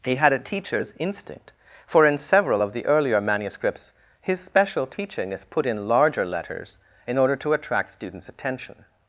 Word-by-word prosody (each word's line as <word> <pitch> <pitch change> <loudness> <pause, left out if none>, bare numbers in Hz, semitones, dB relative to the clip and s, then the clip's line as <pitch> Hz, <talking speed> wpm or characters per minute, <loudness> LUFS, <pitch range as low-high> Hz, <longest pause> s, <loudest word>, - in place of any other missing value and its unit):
He 130 0 0
had 145 +1 +6
a 135 - 0
teacher's 195 +9 -5
instinct, 190 +6 -8 0.3
for 155 - +6
in 145 -1 +4
several 150 - +3
of 105 0 -1
the 120 - -6
earlier 140 -8 +3
manuscripts 105 -1 -3 0.3
his 185 -1 -2
special 195 -4 +2
teaching 190 - -7
is 95 0 -7
put 140 +10 -3
in 105 -4 -3
larger 145 +3 +3
letters 90 - -8 0.3
in 125 +2 -2
order 135 +1 +4
to 150 +3 0
attract 150 0 -2
students' - - -12
attention.... - - -7
140 Hz, 170 wpm, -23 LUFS, 110-160 Hz, 0.3 s, had